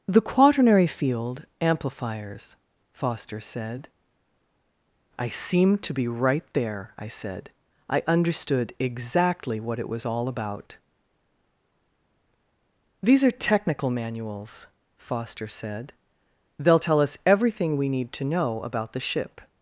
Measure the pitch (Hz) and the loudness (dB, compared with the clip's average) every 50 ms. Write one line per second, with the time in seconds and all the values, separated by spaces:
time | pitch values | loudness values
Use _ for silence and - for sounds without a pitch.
0 | _ - 180 220 - - - - 269 285 285 277 262 233 214 196 180 160 - - | _ 6 4 4 4 4 4 6 6 8 8 6 6 6 8 6 6 4 0 -2
1 | 147 131 123 113 117 120 127 135 - _ _ _ 170 165 165 - - 135 - - | -2 -2 0 -2 -4 -4 -6 -8 -12 _ _ _ 2 2 2 0 -2 -8 -6 -4
2 | 127 113 110 107 104 101 101 98 - - - _ _ _ _ _ _ _ _ - | -6 -6 -6 -6 -8 -10 -12 -14 -16 -18 -20 _ _ _ _ _ _ _ _ -4
3 | 147 127 117 110 - - 107 107 - - - 120 110 110 117 131 151 _ _ _ | -4 -4 -4 -4 -8 -10 -10 -10 -10 -8 -8 -8 -6 -6 -8 -10 -12 _ _ _
4 | _ _ _ _ _ _ _ _ _ _ _ _ _ _ _ _ _ _ _ _ | _ _ _ _ _ _ _ _ _ _ _ _ _ _ _ _ _ _ _ _
5 | _ _ _ - 123 120 - - - - - 175 185 196 202 202 - - 143 135 | _ _ _ -8 -6 -6 -6 -8 -6 0 2 4 4 4 4 2 -2 -4 -2 -2
6 | 123 120 117 117 127 131 135 160 - _ - 143 120 110 107 101 95 - _ - | -2 -2 -2 0 2 2 2 0 -4 _ -2 -2 0 0 -4 -6 -8 -10 _ -12
7 | 107 110 - - - 101 95 95 - - _ _ _ _ _ _ _ - 131 143 | -12 -12 -10 -8 -8 -6 -8 -8 -10 -14 _ _ _ _ _ _ _ -2 -2 -2
8 | - - 165 170 170 165 165 - - - 143 127 120 107 - _ 131 127 120 120 | 0 2 2 2 2 0 -2 -4 -2 -2 0 0 0 -4 -4 _ -4 -4 -4 -6
9 | 120 120 - 170 180 180 180 - - 127 113 110 110 117 117 117 - - 113 117 | -10 -2 0 0 2 2 -2 -4 -6 -6 -6 -4 -4 -4 -4 -4 -4 -6 -6 -6
10 | - 120 113 120 120 131 123 120 110 104 101 - - _ - _ _ _ _ _ | -4 -4 -2 -2 -2 -4 -4 -4 -6 -6 -6 -8 -12 _ -20 _ _ _ _ _
11 | _ _ _ _ _ _ _ _ _ _ _ _ _ _ _ _ _ _ _ _ | _ _ _ _ _ _ _ _ _ _ _ _ _ _ _ _ _ _ _ _
12 | _ _ _ _ _ _ _ _ _ _ _ _ _ _ _ _ _ _ _ _ | _ _ _ _ _ _ _ _ _ _ _ _ _ _ _ _ _ _ _ _
13 | - 202 269 262 269 254 - - - - - 196 - 170 147 - - 127 123 120 | 4 4 4 6 6 2 2 0 0 0 0 2 2 -2 -2 0 -2 -2 -2 -2
14 | 113 113 113 113 113 107 104 101 104 110 - - - - _ _ _ _ _ _ | -4 -6 -6 -6 -6 -6 -8 -8 -10 -12 -14 -16 -18 -20 _ _ _ _ _ _
15 | - - 127 117 117 110 - - 110 107 - - - 107 104 107 123 147 _ _ | -8 -6 -4 -4 -4 -8 -8 -10 -10 -10 -10 -8 -8 -6 -6 -8 -8 -12 _ _
16 | _ _ _ _ _ _ _ _ _ _ _ - 139 170 165 160 - 165 156 151 | _ _ _ _ _ _ _ _ _ _ _ 2 4 6 6 6 6 4 4 4
17 | 147 139 - - _ 180 202 202 233 240 214 - 180 160 151 139 139 139 135 131 | 4 2 -2 -2 _ 4 4 6 4 0 0 0 -2 -2 0 0 0 0 0 -2
18 | 123 120 - - 135 139 160 180 160 123 110 110 - - 113 113 110 - - 131 | -2 -4 -6 -6 -4 -2 0 0 0 -2 -2 -4 -6 -4 -4 -4 -6 -4 -8 -6
19 | - - - 151 - - _ - - _ _ _ | -6 -2 -4 -4 -4 -4 _ -20 -20 _ _ _